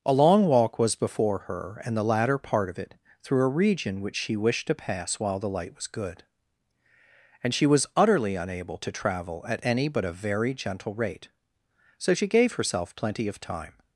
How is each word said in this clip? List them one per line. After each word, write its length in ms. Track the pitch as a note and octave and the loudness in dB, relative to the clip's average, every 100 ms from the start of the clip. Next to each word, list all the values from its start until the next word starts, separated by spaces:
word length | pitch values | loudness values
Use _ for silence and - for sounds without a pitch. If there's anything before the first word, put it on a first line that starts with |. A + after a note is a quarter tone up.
A 80 | - | 2
long 340 | C3+ D#3 G#3 F#3+ | 6 6 6 6
walk 320 | B2+ A2+ - | 4 4 2
was 160 | A2+ | 0
before 440 | - A2 - G#2+ G2 | 2 -2 0 0 -2
her 420 | - F2+ F2 A2 | -6 -8 -8 -10
and 100 | B2+ | -4
the 80 | A2 | -2
latter 340 | G#2+ A2 A#2+ C#3 | 2 2 2 0
part 320 | - A2 F#2 | 0 0 0
of 100 | F2 | -6
it 160 | F2+ - _ _ | -10 -14 _ _
through 220 | - C3 | 0 2
a 40 | C3 | 2
region 540 | D3 G#3 F#3 - G2 | 2 2 2 -2 -4
which 140 | G2+ | -6
she 200 | - - | -6 -4
wished 320 | G#2+ A2 A#2+ - | 0 2 0 -4
to 80 | |
pass 440 | D3+ - F#2 E2+ - | -4 -2 -4 -4 -4
while 200 | G#2 G2 | -2 -2
the 100 | G#2+ | -4
light 260 | F#2+ E2+ | -4 -6
was 100 | - | -10
good. 380 | - A#2+ F#2+ E2+ _ _ _ _ _ _ _ _ _ _ _ _ | -12 -8 -8 -10 _ _ _ _ _ _ _ _ _ _ _ _
And 100 | B2 | -4
she 140 | - D3 | 2 4
was 200 | C#3+ - | 4 4
utterly 400 | - G#3+ F#3 G#2 | 4 4 4 2
unable 420 | F#2 F2+ F2+ F2+ E2+ | -2 -4 -6 -8 -8
to 120 | - | -8
travel 540 | - G#2+ F2+ F2 E2+ - | -2 -2 -2 -6 -10 -6
at 120 | A2 | -4
any 240 | B2 A#2+ D3 | 0 0 0
but 180 | C3+ | -2
a 60 | F#2+ | -4
very 420 | F2+ G#2 G#2 A#2+ | -4 -4 -2 -2
gentle 420 | C3+ G#2 F#2+ - | -4 -6 -6 -8
rate. 340 | G#2 A2 - - _ _ _ _ _ _ _ | -4 -6 -6 -18 _ _ _ _ _ _ _
So 160 | - | 0
she 100 | F3+ | 2
gave 280 | G3 A3+ A#3+ | 4 4 4
herself 420 | - G#2+ F#2+ F2 | 0 -2 -2 -4
plenty 320 | - G#2+ G#2+ G#2 | -4 -4 -2 -4
of 120 | - | -6
time. 340 | - F2 D#2+ _ _ | -10 -10 -10 _ _